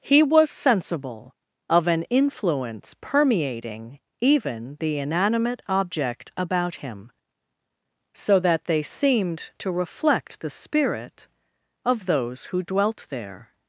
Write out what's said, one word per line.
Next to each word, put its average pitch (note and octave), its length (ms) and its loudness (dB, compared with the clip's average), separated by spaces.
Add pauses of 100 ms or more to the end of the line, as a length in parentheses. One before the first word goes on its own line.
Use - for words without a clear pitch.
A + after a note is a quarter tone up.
He C#4+ 220 6
was D#4 260 6
sensible D#3+ 800 -2 (380)
of E3 180 4
an E3 220 0
influence D#3 920 0
permeating C3 1000 -2 (200)
even D3 600 0
the D3+ 200 -2
inanimate G#3+ 680 0
object F3+ 680 -2
about F3+ 400 -2
him, A2 360 -10 (1000)
so G3+ 260 2
that E3 260 2
they D#3 180 0
seemed G3 760 -2
to F#3+ 120 -4
reflect F3+ 680 -2
the D#3+ 100 -6
spirit D#3 760 -4 (580)
of A3+ 200 0
those B2+ 420 0
who F3+ 160 -2
dwelt G3+ 460 -2
there. G#2 400 -10 (180)